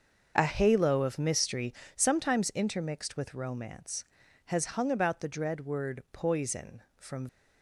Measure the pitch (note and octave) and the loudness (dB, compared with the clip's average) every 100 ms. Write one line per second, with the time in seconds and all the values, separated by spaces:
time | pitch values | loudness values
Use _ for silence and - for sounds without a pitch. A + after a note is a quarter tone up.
0 | _ _ _ - D#3 - G3+ A3 D#3+ C3+ | _ _ _ 2 2 4 6 6 6 4
1 | C3 C3+ D#3 D#3 - C3 A#2+ - - - | 0 0 0 2 0 -2 -6 -8 -20 0
2 | - D#4 D4 B3 F#3+ - G#3 F#3 D#3 D3 | 2 2 2 2 0 0 -2 -2 -4 -6
3 | - - C#3 B2+ B2+ B2 A2 - - - | -6 -6 -6 -6 -6 -6 -8 -12 -8 -8
4 | - _ - _ - F3 - - C4 A#3+ | -10 _ -20 _ -2 0 0 0 0 2
5 | F3 E3 D#3 D3+ D#3 D#3+ C#3 C#3+ C#3 C3 | 2 0 -6 -2 -4 -4 -4 -2 -2 -6
6 | - - E3 D#3+ C3 G2+ - - _ _ | -12 -4 0 2 0 -6 -10 -18 _ _
7 | - C3+ B2+ _ _ _ | -12 -8 -8 _ _ _